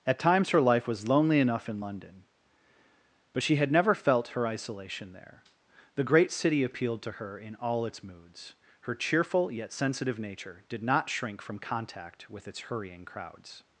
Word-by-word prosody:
At 130 0 +1
times 180 +3 +4
her 170 - +6
life 120 -2 +4
was 110 -2 -4
lonely 150 +3 +5
enough 115 -4 +1
in 105 -2 -6
London; 95 -2 -11 1.1
but 125 - -2
she 155 +4 +3
had 145 -1 +1
never 180 +6 +6
felt 125 -9 +2
her 120 -1 -2
isolation 105 -3 -8
there. 95 - -21 0.5
The 140 - -1
great 160 +7 +6
city 150 -5 +1
appealed 125 -3 -3
to 115 - -8
her 105 -2 -11
in 110 +1 -14
all 115 +1 -2
its 110 - -11
moods. 85 -3 -17 0.3
Her - - -6
cheerful 170 +3 +1
yet 115 -2 -9
sensitive 135 -3 -2
nature 95 -4 -11
did 115 -2 -9
not 130 +3 +2
shrink 105 -5 -5
from 105 -2 -10
contact 115 +1 -9
with - - -15
its - - -10
hurrying 95 -7 -9
crowds. - - -14
120 Hz, 180 wpm, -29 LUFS, 105-140 Hz, 1.1 s, her